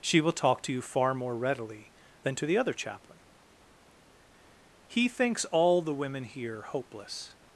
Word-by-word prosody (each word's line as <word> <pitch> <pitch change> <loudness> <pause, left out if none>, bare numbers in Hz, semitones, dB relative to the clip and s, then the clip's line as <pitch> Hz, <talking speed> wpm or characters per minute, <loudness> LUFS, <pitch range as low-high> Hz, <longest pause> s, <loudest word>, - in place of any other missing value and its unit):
She 170 - +6
will 165 +2 +3
talk 130 -6 +3
to 140 - -2
you 125 - -3
far 130 +1 +2
more 125 -2 -4
readily 115 -4 -4 0.3
than 135 0 -1
to 150 - -2
the 165 - +3
other 255 - +2
chaplain. - - -9 1.7
He 240 0 +3
thinks 245 -2 +1
all 175 +1 +5
the 155 -3 -3
women 135 -2 -5
here 115 -2 -9
hopeless. - - -8
135 Hz, 160 wpm, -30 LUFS, 125-170 Hz, 1.7 s, She